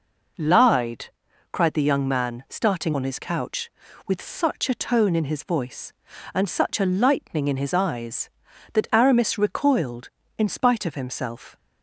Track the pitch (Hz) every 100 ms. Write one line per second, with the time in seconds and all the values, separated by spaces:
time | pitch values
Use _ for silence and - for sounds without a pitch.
0 | _ _ _ - 151 180 247 139 120 117
1 | - _ _ _ _ - 165 156 143 139
2 | 135 131 123 120 - - 226 180 160 139
3 | 131 - - 170 123 - - _ - -
4 | - 185 - - 311 - - 247 - 233
5 | 208 165 143 151 - 165 123 - - _
6 | _ - - 185 196 - - - 190 185
7 | 254 294 _ 156 143 135 139 175 196 123
8 | 117 - - _ _ - - 220 - 226
9 | 262 240 226 - 202 - 285 247 131 120
10 | - _ _ - 214 - 247 233 - -
11 | 127 - 120 117 - - _ _